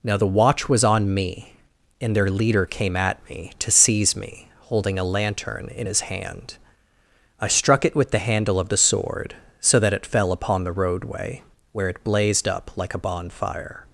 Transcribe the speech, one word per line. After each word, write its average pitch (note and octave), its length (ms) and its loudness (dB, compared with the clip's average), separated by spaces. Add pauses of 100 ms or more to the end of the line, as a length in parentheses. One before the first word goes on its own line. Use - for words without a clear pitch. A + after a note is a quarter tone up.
Now G#2 140 0
the G2+ 100 2
watch G#2+ 400 4
was A#2+ 160 4
on G#2+ 300 2
me, F#2+ 400 -4 (460)
and A2+ 160 -2
their G2 160 4
leader G#2 340 2
came F#2 300 -4
at F#2 240 0 (100)
me - 300 -12
to - 100 -4
seize G#2+ 460 4
me, - 320 -12 (220)
holding G2+ 280 0
a F#2 60 -2
lantern G2+ 720 -4
in A#2 100 -6
his G2 180 -2
hand. F#2 540 -10 (840)
I G#2 60 -4
struck - 360 4
it E3 120 0
with C#3 140 2
the A2 80 0
handle G#2 400 0
of F#2 120 -2
the G2+ 80 0
sword, - 560 0 (260)
so - 180 4
that G#2 160 4
it - 120 -6
fell G2 260 2
upon F#2 320 -2
the F2+ 80 -4
roadway, F#2+ 680 -4 (320)
where F#2+ 160 0
it - 140 -10
blazed G#2 440 2
up F#2+ 300 -4
like F#2 160 -6
a - 40 -6
bonfire. F2 960 -6